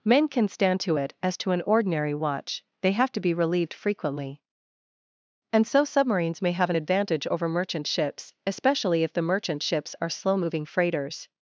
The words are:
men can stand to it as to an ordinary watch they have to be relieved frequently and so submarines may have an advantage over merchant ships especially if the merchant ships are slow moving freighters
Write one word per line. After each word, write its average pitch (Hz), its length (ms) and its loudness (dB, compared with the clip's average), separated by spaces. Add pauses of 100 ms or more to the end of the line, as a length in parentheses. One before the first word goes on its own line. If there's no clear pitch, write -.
men 277 240 6
can 226 200 2
stand 185 340 0
to 190 160 0
it 139 260 -4
as 185 160 -2
to 185 140 -2
an 175 100 0
ordinary 175 520 0
watch 147 500 -4 (180)
they 190 100 2
have 233 200 0
to - 80 -4
be 175 140 0
relieved 170 400 0
frequently 143 680 -6 (1080)
and 220 160 6
so 285 160 4
submarines 202 580 0
may 180 100 2
have 175 180 0
an 170 80 0
advantage 170 540 0
over 165 200 -2
merchant 165 380 -4
ships - 480 -4 (120)
especially 190 580 0
if 156 100 -4
the 170 80 0
merchant 165 400 -2
ships - 400 -4
are 170 80 -4
slow 196 260 -2
moving 165 300 -2
freighters 170 600 -2 (220)